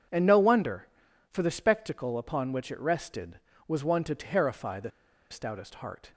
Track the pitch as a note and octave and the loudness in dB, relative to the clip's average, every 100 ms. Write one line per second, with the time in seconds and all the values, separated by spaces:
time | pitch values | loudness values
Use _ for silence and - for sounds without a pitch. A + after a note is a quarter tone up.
0 | _ F3 F3+ G#3 G3+ A#3+ C#3+ F#2 - _ | _ 2 6 8 8 6 2 -6 -14 _
1 | _ _ _ - E3+ - A3 G#3+ - - | _ _ _ -2 -2 2 2 2 -2 -6
2 | B2+ A#2 - D3 C3 C3 - C3 C#3+ E3+ | -4 -6 -4 -4 -2 -4 -6 -6 -2 -2
3 | - A2 E2+ E2+ _ _ - D#3+ D3 E3+ | -4 -12 -12 -16 _ _ -6 -4 0 -2
4 | D#3 D3 - G3 C#3+ - A2 F#2+ G#2+ _ | -2 -8 -2 0 0 -4 -8 -8 -10 _
5 | _ _ _ - A#2 G#2 F#2+ - A2 F2+ | _ _ _ -10 -8 -8 -12 -12 -12 -12
6 | - | -18